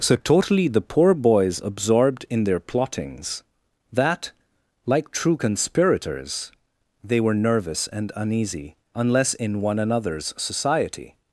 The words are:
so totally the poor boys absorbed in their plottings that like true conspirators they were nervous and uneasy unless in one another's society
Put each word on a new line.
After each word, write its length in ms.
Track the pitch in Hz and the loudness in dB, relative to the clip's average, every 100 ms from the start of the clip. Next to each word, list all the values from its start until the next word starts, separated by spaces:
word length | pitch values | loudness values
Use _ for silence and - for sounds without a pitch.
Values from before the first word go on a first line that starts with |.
so 140 | - | 2
totally 520 | 123 - 165 - 196 170 | 2 4 4 4 2 2
the 140 | 110 | 0
poor 320 | - 147 180 | 0 4 4
boys 480 | 170 117 107 95 87 | 6 4 4 2 -2
absorbed 640 | 104 101 101 113 131 131 - | -8 -6 2 4 4 0 -6
in 160 | 117 | -2
their 160 | 101 87 | 0 -2
plottings 840 | - 123 131 - 71 62 - - _ _ _ _ _ | -2 -4 -4 -6 -10 -12 -12 -12 _ _ _ _ _
that 380 | 113 143 170 - _ _ _ _ _ - | -2 -2 -2 -10 _ _ _ _ _ 0
like 240 | 139 - | 0 0
true 260 | - 165 | -2 0
conspirators 1200 | 156 117 101 - - 185 - 87 67 67 - - _ _ _ _ _ | 0 0 -2 -2 2 2 2 -2 -8 -8 -12 -12 _ _ _ _ _
they 160 | 101 120 | -2 0
were 160 | 110 | 2
nervous 540 | 107 113 113 85 78 - | 2 2 2 -2 -6 -6
and 240 | 104 104 | -6 -6
uneasy 640 | 104 107 113 104 87 73 _ _ | -4 -2 -2 -4 -6 -12 _ _
unless 400 | 117 120 123 131 | -2 2 2 2
in 260 | - 110 104 | -2 -4 -2
one 180 | 104 104 | -2 0
another's 540 | 107 117 101 78 - - | 0 0 -2 -6 -8 -10
society 800 | - - 143 156 98 - 60 _ _ | -8 -4 -2 0 -2 -6 -16 _ _